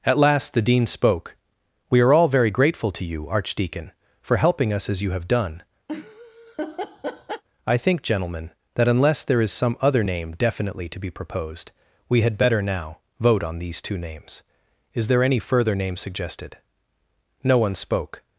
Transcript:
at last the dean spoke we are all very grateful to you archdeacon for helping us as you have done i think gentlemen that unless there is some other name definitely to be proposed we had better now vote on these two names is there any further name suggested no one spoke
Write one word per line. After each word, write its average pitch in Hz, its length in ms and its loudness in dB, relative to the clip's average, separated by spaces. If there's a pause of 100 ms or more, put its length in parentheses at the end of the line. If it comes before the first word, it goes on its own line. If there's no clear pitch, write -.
at 127 140 2
last 147 380 2
the 113 60 4
dean 120 260 4
spoke - 480 0 (560)
we 123 80 6
are 123 120 6
all 160 160 6
very 127 220 2
grateful 123 420 0
to 90 140 -6
you 80 220 -6
archdeacon 90 640 -4 (280)
for - 180 0
helping 123 360 2
us 101 160 0
as 95 140 -2
you 98 80 -2
have 90 160 -4
done 90 340 -2 (2000)
i 123 120 2
think 180 240 0
gentlemen 85 480 -4 (240)
that 120 140 2
unless 135 340 2
there 120 200 0
is 110 100 0
some 120 280 0
other 131 240 2
name 87 360 -4
definitely 98 500 -2
to 90 120 -10
be 95 100 -6
proposed 82 600 -8 (360)
we 120 140 4
had 107 160 0
better 117 240 2
now 90 360 -6 (220)
vote 110 240 4
on 82 140 -6
these 87 240 -4
two 98 160 -6
names 80 440 -10 (520)
is 110 140 0
there 123 140 2
any 131 160 2
further 110 380 0
name 95 220 -4
suggested 90 580 -6 (880)
no 127 140 4
one 101 160 2
spoke - 480 -4 (160)